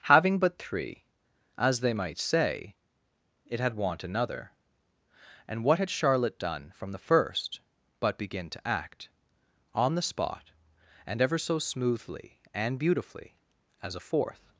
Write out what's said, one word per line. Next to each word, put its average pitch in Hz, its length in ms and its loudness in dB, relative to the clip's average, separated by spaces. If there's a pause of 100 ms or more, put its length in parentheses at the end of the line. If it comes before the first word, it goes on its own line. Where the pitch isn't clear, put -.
Having 180 340 8
but 180 180 2
three, - 480 -6 (520)
as 127 220 2
they 120 140 2
might 92 240 -4
say, 117 580 -2 (720)
it 117 140 -6
had 123 160 0
want 92 280 -2
another, 92 480 -4 (960)
and 113 160 -6
what 151 160 4
had 185 140 -4
Charlotte 131 480 2
done 82 360 -6
from 98 180 -8
the 95 80 -8
first - 640 0 (400)
but 107 180 0
begin 92 320 -6
to - 180 -10
act, 92 400 -6 (680)
on 131 200 2
the 175 80 -2
spot, - 500 -6 (540)
and 113 160 -2
ever 139 160 2
so 160 200 -2
smoothly 123 840 -4 (140)
and 117 240 -2
beautifully, - 580 -2 (460)
as 90 140 -8
a 90 40 -8
fourth? - 600 -4